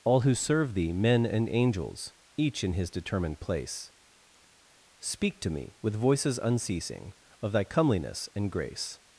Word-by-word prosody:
All 125 Hz, +3 st, +6 dB
who 135 Hz, +1 st, +5 dB
serve 150 Hz, +1 st, +2 dB
Thee 85 Hz, -4 st, 0 dB
men 115 Hz, +6 st, +5 dB
and 110 Hz, +1 st, +1 dB
angels 115 Hz, -6 st, 0 dB, 0.2 s
Each 150 Hz, -6 st, 0 dB
in 95 Hz, -2 st, 0 dB
his 90 Hz, -1 st, -2 dB
determined 85 Hz, -3 st, -3 dB
place -, -, -5 dB, 1.1 s
Speak 205 Hz, -4 st, -2 dB
to -, -, -1 dB
me, 70 Hz, -5 st, -7 dB
with 110 Hz, -1 st, -1 dB
voices 135 Hz, +3 st, +3 dB
unceasing, 115 Hz, -7 st, -2 dB, 0.3 s
Of 110 Hz, -, -3 dB
Thy 100 Hz, -2 st, +3 dB
comeliness 130 Hz, -, +1 dB
and 100 Hz, -2 st, -2 dB
grace. -, -, -5 dB
115 Hz, 150 wpm, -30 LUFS, 95-130 Hz, 1.1 s, All